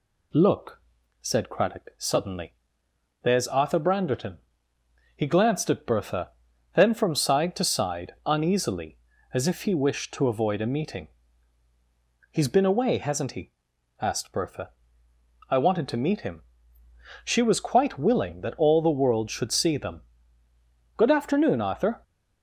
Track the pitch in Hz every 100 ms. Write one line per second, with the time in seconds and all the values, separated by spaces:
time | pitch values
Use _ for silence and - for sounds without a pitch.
0 | _ _ _ 143 190 120 - - _ _
1 | _ _ - 117 - - 95 92 - _
2 | - 123 101 90 82 _ _ _ _ _
3 | _ _ 120 123 123 131 143 170 160 196
4 | 175 120 104 90 _ _ _ _ _ _
5 | _ _ 147 175 226 190 - 147 - 110
6 | - 95 82 _ _ _ _ - 208 220
7 | 196 147 - 139 175 - - - 95 87
8 | 90 - - 151 160 202 - 90 78 -
9 | _ _ _ 127 143 175 208 175 139 135
10 | - - 135 107 110 104 110 143 156 92
11 | 82 _ _ _ _ _ _ _ _ _
12 | _ _ _ - 139 190 190 202 254 117
13 | 139 147 135 - - _ _ _ _ _
14 | 107 - - 104 87 - 92 _ _ _
15 | _ _ _ _ - 131 156 175 139 120
16 | 135 156 98 82 _ _ _ - - -
17 | - - - - 233 196 - 240 285 -
18 | 160 233 92 87 113 - 151 160 160 139
19 | 135 113 113 - 117 - 170 143 98 85
20 | _ _ _ _ _ _ _ _ _ -
21 | 220 302 - 285 302 131 98 - 196 233
22 | _ _ _ _